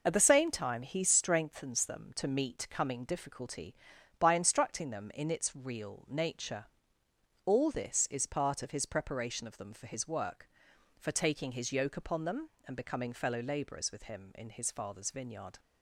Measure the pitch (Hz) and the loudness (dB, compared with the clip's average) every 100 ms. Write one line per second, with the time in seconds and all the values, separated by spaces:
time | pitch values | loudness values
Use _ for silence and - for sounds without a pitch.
0 | 175 190 - 285 330 - 131 117 123 185 | 4 6 10 10 8 0 -2 -2 -4 0
1 | 185 - - 165 156 - 135 120 - - | 4 4 6 2 2 -8 -4 -2 -2 -4
2 | 107 - 143 135 135 - - - 143 120 | -8 -4 0 0 0 -4 -8 -2 -2 -2
3 | 123 175 - - 123 - 85 - - - | -4 -6 -6 -12 -10 -8 -10 -14 -20 -20
4 | - _ 165 170 175 - 294 - 156 104 | -20 _ 6 6 4 4 2 0 -6 -6
5 | 104 - 151 165 - 143 131 117 104 101 | -8 -4 -2 0 -2 -6 -8 -6 -8 -12
6 | - 143 165 - - 107 - _ _ _ | -6 -2 -2 -4 -8 -8 -10 _ _ _
7 | _ _ _ _ - 220 311 - 101 - | _ _ _ _ 4 6 6 0 -2 0
8 | - 139 - - 139 139 120 143 - 156 | 0 -2 -2 2 2 0 -4 -4 0 -2
9 | - 135 120 - 113 - 101 - 101 107 | -2 -4 -4 -6 -8 -12 -14 -12 -10 -6
10 | - 156 95 - - _ - _ _ _ | -2 -2 -2 -6 -20 _ -20 _ _ _
11 | - - 165 151 135 123 123 135 143 - | -4 2 2 2 -4 -4 0 2 0 -2
12 | - 165 160 247 320 _ - 123 - 131 | -4 -2 -2 -4 -8 _ -12 -10 -6 -4
13 | 123 123 135 120 120 147 135 - - - | -4 -2 -2 -2 -2 -4 -4 -4 -6 -6
14 | - 104 95 - 113 110 117 - 104 98 | -10 -12 -12 -14 -12 -6 -6 -4 -8 -6
15 | 101 135 123 101 98 - _ _ | -8 -8 -10 -10 -12 -14 _ _